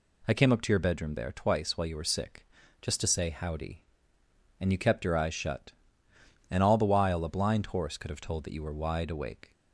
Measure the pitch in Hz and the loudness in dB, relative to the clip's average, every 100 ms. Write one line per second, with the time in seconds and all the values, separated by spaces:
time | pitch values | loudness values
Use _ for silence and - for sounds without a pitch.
0 | _ _ - 110 135 117 - 101 90 82 | _ _ -2 4 6 4 4 2 4 0
1 | 78 76 62 - 107 80 76 - 82 78 | -4 -4 -6 -4 0 0 -2 -6 -6 -4
2 | - - - - _ _ - _ - - | -4 -4 -6 -14 _ _ -20 _ -4 -2
3 | - - 85 78 87 80 - - _ _ | 0 0 -2 -4 -6 -6 -8 -14 _ _
4 | _ _ _ _ _ _ 95 92 113 110 | _ _ _ _ _ _ 0 2 2 2
5 | 92 82 80 - 80 64 - _ _ _ | 2 2 0 -2 -6 -6 -12 _ _ _
6 | _ _ - _ _ 92 98 110 104 101 | _ _ -20 _ _ 2 4 6 6 4
7 | 98 87 82 92 101 110 101 92 80 - | 4 0 -2 0 0 0 0 -4 -4 -6
8 | - 82 - 80 - 78 76 76 78 82 | -10 -10 -6 -6 -6 -8 -8 -4 -2 -2
9 | 80 78 62 55 - _ _ | -4 -4 -6 -10 -20 _ _